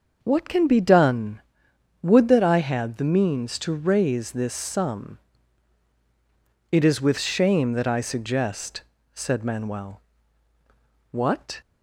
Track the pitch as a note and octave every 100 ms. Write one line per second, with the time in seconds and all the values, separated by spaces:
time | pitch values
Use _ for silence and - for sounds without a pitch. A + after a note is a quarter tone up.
0 | _ _ - D4 - F4+ D#4+ A#3+ F#3 F3+
1 | C#3+ B2 G#2+ G#2+ _ _ _ _ _ _
2 | E3 A#3+ A#3 B3 F3+ E3+ C#3 B2+ A#2 A#2
3 | C#3+ F3+ F#3+ C3+ A#2+ - - D#3 D#3+ G3+
4 | E3+ B2 A2+ B2 B2 - - - E3+ G#2
5 | - - _ _ _ _ _ _ _ _
6 | _ _ _ _ _ _ _ E3+ D#3 C3
7 | C#3 C3+ - - F#3 F#3+ B2 A#2 B2 A#2
8 | A#2 B2 A2 C3 A#2 F#2+ - - _ _
9 | _ - - A#2+ A#2 A2 G#2+ G#2 G2 G2+
10 | _ _ _ _ _ _ _ _ _ _
11 | _ A#2+ B2+ C4+ - - _ _